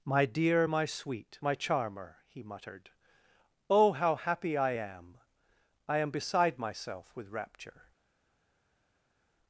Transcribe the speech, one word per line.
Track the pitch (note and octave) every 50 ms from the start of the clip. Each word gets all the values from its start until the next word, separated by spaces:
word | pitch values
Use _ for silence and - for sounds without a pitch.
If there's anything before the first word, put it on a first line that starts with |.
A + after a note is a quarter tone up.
| _
"My | C#3 C3+ C#3 C#3+
dear, | B2 A2 D3+ E3 E3 E3 E3 E3
my | D#3 D#3 D#3 D#3
sweet, | D3 - - - C#3+ B2+ G#2+ - _ - -
my | D3 C#3+ C#3+
charmer," | C#3 - - E3 C#3 A#2 G#2+ G2 G2+ F#2 E2+ - _ _
he | _ _ C3+ G#2+
muttered. | G#2 G2+ F#2 - G#2+ G2 F#2 _ - _ _ _ _ _ _ _ _ _ _ _ _ _ _ _
"Oh | _ G3 G#3 G#3+ G#3 D#3
how | C3+ F3 E3+ D#3
happy | C3+ - F3 E3+ - - E3 D3+
I | C#3+ C3+ C3
am! | B2 A#2 G#2+ G2 F#2+ F2+ F2 F2 F2 - _ _ _ _ _ _ _ _ _ _ _ _ _
I | - D3 D3+
am | D3+ D3
beside | C#3 D3 - - - F3+ F3 E3+ C3+ A#2+
myself | A#2 G#2+ G2+ - - A#2+ G2 F#2 E2+ - _
with | B2+ A2 F#2+
rapture!" | G#2 A2 G2+ - - _ - G#2 _ - - _ _ _ _ _ _ _ _ _ _ _ _ _ _ _ _ _ _ _ _ _ _ _ _ _ _ _ _ _ _ _ _